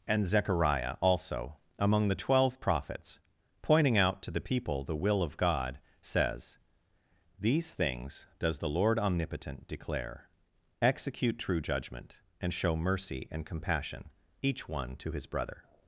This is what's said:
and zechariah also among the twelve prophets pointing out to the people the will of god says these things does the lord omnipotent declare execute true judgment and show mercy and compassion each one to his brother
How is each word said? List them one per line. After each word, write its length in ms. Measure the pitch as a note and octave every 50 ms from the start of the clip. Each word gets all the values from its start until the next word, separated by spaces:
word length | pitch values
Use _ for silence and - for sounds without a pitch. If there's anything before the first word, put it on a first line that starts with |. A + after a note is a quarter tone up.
| _
and 180 | - G#2+ G#2+ G2+
zechariah 680 | E2+ G2+ G#2+ - - F#2 E2+ E2 D2+ D2 C2 B1 B1+ - -
also 580 | - F#2 F#2 F2 - - - A#1+ A#1+ B1+ D2+ _ _ _ _
among 300 | - G2+ G2+ G#2+ G#2+ G#2+
the 80 | G2+ G2
twelve 440 | - - - C3+ C3 C3+ C3 B2+ _
prophets 600 | - G2 E2+ D2 - - - - - - - - _ _ _ _ _ _ _ _
pointing 360 | - - D3+ D#3+ D3+ C3+ A#2
out 260 | G#2 F#2+ F#2 F#2 - -
to 80 | -
the 100 | E2 E2+
people 420 | - - B2+ B2+ B2 - D2 C2+ C#2
the 120 | - D#2+
will 260 | D2+ E2 G#2 G#2 G2
of 160 | F2 D2 -
god 420 | - F#2 F2 D#2+ C#2 B1+ B1+ C2 - _ _ _ _
says 560 | - - - F#2 C#2+ A#1 A1+ A#1+ - - - _ _ _ _ _ _ _ _ _ _ _ _ _ _ _ _ -
these 340 | F#2 A2 C3+ E3 D#3+ - -
things 520 | - F2+ C#2 B1+ A#1+ B1 C#2 - - - _ _ _
does 200 | - E2 D#2+ C#2+
the 100 | - D2+
lord 300 | D2 E2+ G2 A2 A2+ A2+
omnipotent 680 | G#2 G2 F2+ E2+ E2 - - D2 - D#2 C#2 B1 - -
declare 600 | D#2 - - - D#2 C2+ A#1 A1+ A#1 - - _ _ _ _ _ _ _ _ _ _ _
execute 580 | A#2 B2 C3+ - - C3+ - - B2 A#2+ A2+ -
true 220 | - - F2+ E2
judgment 600 | D2 - C#2+ C2+ B1+ - B1 A#1+ - - - _ _ _ _ _
and 120 | - F2
show 240 | - - - F2 E2
mercy 500 | D#2+ E2 F#2 F#2+ F#2 - - C#2 C2 - -
and 140 | - D#2+ D2+
compassion 680 | - F2 E2 - - E2 D2+ C#2+ - - - - - _ _ _ _ _ _
each 280 | - C#3 B2+ - - -
one 260 | D#2+ C#2+ C2 B1 C2
to 160 | - - D#2+
his 160 | D2+ D2 C#2
brother 380 | - - C#2 B1 - - - _ _ _ _ _